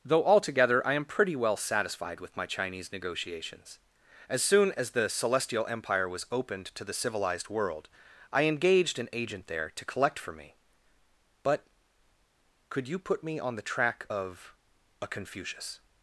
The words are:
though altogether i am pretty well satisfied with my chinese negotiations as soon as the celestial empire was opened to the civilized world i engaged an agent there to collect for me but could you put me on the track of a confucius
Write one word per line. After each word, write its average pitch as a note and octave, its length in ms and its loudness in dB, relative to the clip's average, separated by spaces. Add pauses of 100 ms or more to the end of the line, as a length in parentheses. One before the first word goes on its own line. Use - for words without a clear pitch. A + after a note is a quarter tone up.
though D#3 220 4
altogether C3+ 600 6
i C3+ 80 2
am D3 120 0
pretty F#3 300 2
well A2+ 200 2
satisfied F2 640 -2
with F2 160 -14
my F#2 120 -4
chinese F#2 440 -6
negotiations F2 880 -8 (500)
as B2+ 120 0
soon G3 300 6
as B2 200 -4
the A2 180 2
celestial B2 580 0
empire G2 420 0
was F2+ 220 -6
opened G#2+ 340 -4 (120)
to - 60 -10
the G2 100 -6
civilized G2 560 -2
world G2 380 -2 (460)
i D3 120 4
engaged E3 520 4
an A#2 160 -6
agent A2 320 -6
there D#2+ 240 -4
to - 160 -12
collect C#3 320 2
for - 140 -10
me D2+ 240 -16 (880)
but D3 240 0 (1000)
could C3 180 -4
you D#3+ 100 -4
put F#3 260 -2
me D#3 160 -6
on A#2+ 180 -4
the - 120 -8
track - 380 0
of F#2+ 480 -6 (480)
a G2+ 60 -8
confucius - 720 -10 (220)